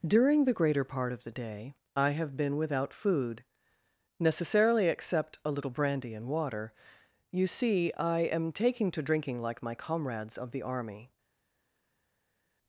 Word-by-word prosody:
During 270 - +6
the 255 - +4
greater 155 -8 +3
part 130 -2 -3
of 125 0 -8
the 115 - -9
day 115 +2 -8 0.2
I 140 +1 +4
have 150 -3 -4
been 145 -1 0
without 145 -3 -1
food 135 - 0 0.7
necessarily, 210 +6 +4
except 155 -2 -1
a 150 - -1
little 140 -2 -4
brandy 135 -3 -1
and 115 +4 -9
water 125 -9 -3 0.6
(you 185 +1 +2
see 185 -4 +2
I 165 0 +1
am 165 -1 0
taking 230 -4 +2
to 155 - -3
drinking 145 -4 -1
like 115 0 -5
my 115 -1 -5
comrades 125 -10 -4
of 125 -1 -8
the 135 - -5
Army). 120 -2 -6
145 Hz, 150 wpm, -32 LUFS, 125-165 Hz, 0.7 s, During